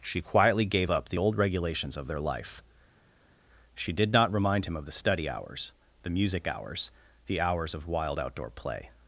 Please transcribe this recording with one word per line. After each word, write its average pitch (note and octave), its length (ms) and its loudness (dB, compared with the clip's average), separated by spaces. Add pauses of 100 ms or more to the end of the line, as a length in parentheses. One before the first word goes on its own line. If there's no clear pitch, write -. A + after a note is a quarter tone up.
She - 200 -4
quietly G#2+ 440 6
gave F#2 260 2
up D#2+ 200 0
the A#2 100 -2
old G#2 200 2
regulations F2 600 0
of C#2 100 -8
their D2+ 140 -4
life; C2+ 400 -4 (1160)
she - 180 -4
did G#2+ 180 2
not A2+ 220 6
remind G2+ 320 4
him E2+ 100 -4
of D2+ 120 -6
the D2+ 40 -8
study E2+ 380 0
hours, - 420 -8 (320)
the F2+ 80 -4
music F2+ 380 0
hours, - 420 -6 (360)
the - 120 -2
hours E2+ 360 0
of D#2 120 -10
wild D#2 320 -2
outdoor B1+ 320 -6
play. G#1+ 400 -10 (160)